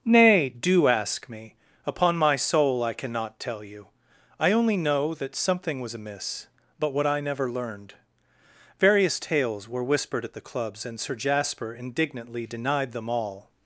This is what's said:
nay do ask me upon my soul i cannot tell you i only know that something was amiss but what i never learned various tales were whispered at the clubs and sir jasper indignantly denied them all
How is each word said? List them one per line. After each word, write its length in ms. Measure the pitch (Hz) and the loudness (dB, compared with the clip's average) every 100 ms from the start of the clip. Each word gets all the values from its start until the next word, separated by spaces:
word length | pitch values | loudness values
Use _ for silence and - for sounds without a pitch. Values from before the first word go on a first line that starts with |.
nay 460 | 233 233 226 202 135 | 6 8 8 8 2
do 380 | 117 165 185 139 | -2 4 6 6
ask 420 | 117 104 - - | 4 0 -8 -10
me 260 | 110 110 _ _ _ | -14 -16 _ _ _
upon 320 | - - 180 170 | -8 0 0 4
my 180 | 151 | 2
soul 460 | 139 - 160 143 123 | 2 0 2 2 2
i 100 | 117 | -2
cannot 460 | 113 123 117 110 _ | -4 -6 -6 -6 _
tell 240 | - 110 | -8 -8
you 260 | 104 104 101 _ _ _ _ _ | -10 -16 -18 _ _ _ _ _
i 120 | 165 | 0
only 240 | 220 226 | 2 2
know 380 | 202 156 143 151 | 0 0 0 -2
that 220 | 160 135 | -4 -8
something 440 | - - 180 180 135 | -4 -2 -2 -4 -6
was 140 | 120 | -8
amiss 540 | 113 107 98 - - - _ _ _ | -10 -12 -10 -10 -12 -16 _ _ _
but 120 | 151 | -2
what 140 | 135 | 0
i 140 | 147 147 | 0 -2
never 320 | 143 139 131 | -4 -4 -4
learned 420 | 123 120 104 101 - _ _ _ _ _ _ - _ | -4 -6 -10 -16 -20 _ _ _ _ _ _ -20 _
various 400 | 190 208 185 - | 4 6 2 -2
tales 500 | - 156 123 104 104 | 0 0 0 -2 -6
were 140 | 123 | -6
whispered 420 | 123 143 - 123 | 0 0 0 -6
at 80 | 113 | -6
the 80 | 113 | -12
clubs 460 | - 127 113 104 123 | -10 -6 -6 -8 -12
and 120 | 113 | -10
sir 140 | - | -8
jasper 600 | 120 139 143 135 - 113 | -4 0 2 0 -6 -8
indignantly 720 | 123 123 120 156 123 117 120 113 | -8 -6 -2 -2 -4 -8 -8 -6
denied 460 | 117 123 143 135 | -4 -2 -2 -2
them 160 | 113 113 | -6 -4
all 420 | 120 107 98 - _ | -2 -4 -8 -18 _